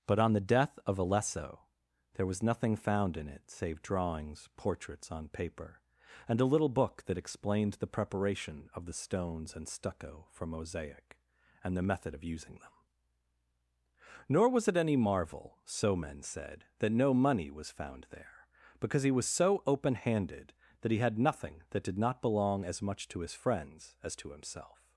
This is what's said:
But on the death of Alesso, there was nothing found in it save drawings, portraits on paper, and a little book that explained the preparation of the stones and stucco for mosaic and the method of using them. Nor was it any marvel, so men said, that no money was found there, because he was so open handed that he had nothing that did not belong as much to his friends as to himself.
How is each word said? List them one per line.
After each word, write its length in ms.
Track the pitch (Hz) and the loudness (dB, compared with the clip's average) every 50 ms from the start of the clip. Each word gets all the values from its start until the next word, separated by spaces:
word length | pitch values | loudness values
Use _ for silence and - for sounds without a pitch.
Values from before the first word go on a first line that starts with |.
| _ | _
But 120 | - 104 104 | 4 4 6
on 140 | 110 113 107 | 6 6 6
the 140 | 104 95 | 4 4
death 320 | 95 117 127 143 147 - - _ | 4 4 4 4 2 -2 -6 _
of 120 | - 98 | -2 0
Alesso, 680 | 95 92 90 98 107 107 - - 82 76 - - - _ _ _ _ _ _ _ _ _ _ _ | 0 2 2 2 2 2 0 -4 -6 -8 -8 -12 -16 _ _ _ _ _ _ _ _ _ _ _
there 100 | - 95 | -2 0
was 180 | 92 92 92 113 | 0 0 0 2
nothing 320 | 113 117 - - 113 107 | 0 2 2 2 0 0
found 420 | 104 - 107 104 104 101 92 78 | 0 2 0 2 2 2 0 0
in 100 | 80 76 | -4 -8
it 240 | 71 71 - _ - | -8 -12 -14 _ -18
save 300 | - - - 85 80 - | -8 -6 -4 -4 -4 -6
drawings, 680 | - - 101 92 90 87 80 78 76 76 76 - - - _ | -4 -2 0 0 0 0 -2 -4 -6 -8 -10 -14 -18 -20 _
portraits 540 | - - 104 87 - - - - - - - | -4 -2 -2 -2 -2 -6 -14 -12 -14 -10 -10
on 180 | 87 80 78 76 | -8 -8 -8 -10
paper, 520 | - - 87 78 - - 80 - - - _ _ _ _ _ - - - - | -6 -6 -6 -6 -6 -12 -16 -16 -16 -20 _ _ _ _ _ -20 -20 -16 -4
and 140 | - 117 113 | -2 2 2
a 40 | 131 | 4
little 240 | 131 143 160 156 143 | 4 4 4 4 2
book 340 | 113 143 123 101 - - - | 4 2 2 0 -2 -10 -6
that 120 | - 90 | -4 -4
explained 560 | 90 - - - - - 104 104 104 104 104 98 | -4 -4 -10 -14 -6 -2 0 2 2 2 0 0
the 140 | - - | -4 -6
preparation 800 | 98 - - 104 - - 95 98 101 98 - - - 78 71 76 - - | -4 -2 -4 -2 -2 -2 -2 0 0 -2 -2 -6 -10 -12 -12 -14 -12 -12
of 120 | 87 87 | -10 -10
the 80 | 87 82 | -10 -10
stones 640 | - - - - 92 90 85 82 80 80 80 - | -10 -6 -4 -4 -4 -2 -4 -6 -6 -8 -10 -10
and 120 | 80 80 | -12 -12
stucco 600 | - - - - 101 - _ - 73 76 76 78 _ | -12 -12 -8 -8 -8 -8 _ -14 -14 -14 -16 -20 _
for 160 | _ - 90 | _ -10 -8
mosaic 760 | 82 80 80 80 82 90 85 78 71 71 - _ _ - _ _ _ _ _ _ _ _ _ - | -6 -6 -8 -8 -8 -8 -8 -8 -8 -12 -18 _ _ -20 _ _ _ _ _ _ _ _ _ -6
and 140 | 90 92 | -4 -2
the 60 | 92 90 | 0 2
method 320 | 98 98 - - 82 71 | 2 0 0 -2 -8 -8
of 120 | 71 90 | -8 -8
using 340 | 82 82 80 - - - - | -8 -8 -8 -10 -14 -18 -20
them. 120 | - - _ _ _ _ _ _ _ _ _ _ _ _ _ _ _ _ _ _ _ _ _ _ _ _ _ _ - - - - - - | -20 -20 _ _ _ _ _ _ _ _ _ _ _ _ _ _ _ _ _ _ _ _ _ _ _ _ _ _ -20 -20 -20 -20 -4 2
Nor 200 | 131 165 220 254 | 4 6 6 6
was 200 | 254 240 220 214 | 4 4 2 2
it 100 | 180 175 | 2 2
any 180 | 165 156 147 | 2 4 4
marvel, 640 | 131 113 101 98 92 85 - 71 - - - - _ _ | 4 4 4 4 2 0 -2 -6 -14 -14 -16 -20 _ _
so 300 | - - - - 104 98 | -12 -4 0 2 2 2
men 260 | 87 80 71 73 71 | 2 -2 -6 -10 -12
said, 420 | - - - 80 71 71 71 - - _ _ _ | -12 -10 -10 -10 -10 -10 -14 -16 -20 _ _ _
that 140 | 107 107 | 0 2
no 200 | 110 117 131 139 | 4 4 4 4
money 380 | 131 127 131 143 135 113 78 71 | 6 6 4 4 4 2 -2 -6
was 220 | 71 78 76 - | -10 -12 -12 -12
found 340 | - - - 71 67 65 - _ | -10 -8 -8 -8 -8 -14 -16 _
there, 380 | - - - - - - - _ _ _ - - _ _ | -18 -18 -16 -20 -20 -20 -20 _ _ _ -20 -20 _ _
because 220 | - 107 - 147 | -2 0 2 2
he 100 | 135 139 | 4 4
was 140 | 131 123 120 | 4 4 2
so 380 | - - - 175 190 202 190 - | 0 2 4 4 4 4 4 4
open 300 | - 143 139 - 147 123 | 2 2 2 2 0 0
handed 580 | 110 - 123 113 107 95 - - - - - _ _ _ _ _ _ | 2 2 2 2 2 2 -2 -6 -14 -16 -20 _ _ _ _ _ _
that 100 | - 110 | 0 2
he 60 | 113 107 | 2 4
had 200 | 123 120 110 107 | 2 2 2 2
nothing 460 | 127 156 - - - 76 73 80 - _ | 2 2 2 0 -10 -12 -12 -16 -16 _
that 140 | - 101 - | -6 -4 -2
did 140 | 104 90 101 | -2 0 2
not 240 | 110 123 127 - | 0 0 0 0
belong 420 | - 120 107 104 101 101 101 98 95 | 0 0 2 4 2 2 2 0 -2
as 160 | 87 - - | -4 -6 -4
much 280 | 101 101 95 - - _ | -4 -4 -4 -6 -10 _
to 120 | - 92 | -8 -8
his 140 | 85 82 - | -8 -8 -10
friends 640 | - - 131 117 87 76 69 78 78 - - _ _ | -4 0 0 0 0 -4 -10 -16 -20 -20 -20 _ _
as 140 | - 85 - | -10 -10 -10
to 140 | - - 71 | -10 -12 -14
himself. 540 | 71 73 - - - - - - - _ _ _ _ | -14 -14 -14 -14 -12 -12 -14 -16 -20 _ _ _ _